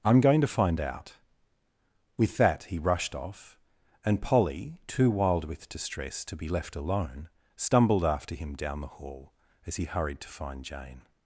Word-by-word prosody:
I'm 115 +5 +8
going 140 +3 +7
to 145 - +4
find 90 -10 +1
out" 75 - -7 1.0
With - - +2
that - - +5
he 85 - -6
rushed 90 +2 0
off, 95 +1 -11 0.4
and 105 -2 +1
Polly, 135 - +1
too 130 -2 +4
wild 95 -5 +2
with 80 -1 -11
distress - - -6
to - - -9
be 80 - -8
left 85 -3 -4
alone, 80 -2 -4 0.3
stumbled 115 -7 +5
after 75 -3 -1
him 75 -2 -9
down 75 +1 -6
the 70 - -9
hall, 70 -1 -15 0.3
as - - -4
he - - -3
hurried 70 -4 -4
to - - -11
find 65 -1 -10
Jane. 65 -2 -12
85 Hz, 170 wpm, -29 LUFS, 70-105 Hz, 1.0 s, I'm